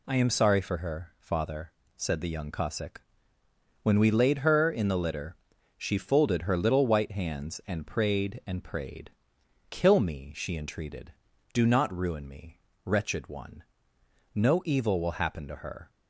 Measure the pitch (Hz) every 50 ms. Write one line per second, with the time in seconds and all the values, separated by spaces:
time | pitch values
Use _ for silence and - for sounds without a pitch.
0 | _ - 131 127 123 123 - - 113 104 101 98 92 - 92 82 90 85 78 80
1 | 87 - _ _ _ - 85 80 80 78 76 78 80 - _ _ _ _ _ -
2 | - - 90 80 82 85 80 78 76 73 - - 82 76 - - 80 78 _ -
3 | _ _ _ _ _ _ _ _ _ _ _ _ _ _ _ _ _ 110 101 104
4 | 107 110 104 110 123 135 147 139 127 156 156 151 156 165 165 117 104 98 95 90
5 | 87 82 78 76 71 80 - _ _ _ _ _ _ _ _ _ - - 107 95
6 | - - 135 147 156 104 92 78 82 92 95 87 87 113 127 139 139 117 110 107
7 | 107 - 92 101 92 82 76 69 71 80 - - _ - 90 82 78 - - 117
8 | 110 104 101 98 98 101 - - _ - 90 90 - - - 80 69 65 - -
9 | - - _ _ _ _ _ _ _ _ _ _ _ _ - - - 185 208 185
10 | 104 85 76 67 69 71 73 - - - 87 78 76 76 - - 78 76 73 71
11 | - - - _ _ _ _ _ _ _ _ 120 117 117 120 127 143 - 92 87
12 | 90 87 82 76 71 69 69 73 76 76 - _ _ _ _ _ _ 95 98 104
13 | 101 - - 82 69 - 73 69 62 - - 78 - _ _ _ _ _ _ _
14 | _ _ _ _ _ _ _ 107 104 123 160 180 - 170 143 135 113 110 98 87
15 | 85 85 82 - 85 85 - - 73 69 73 - - - - - - _ _ _
16 | _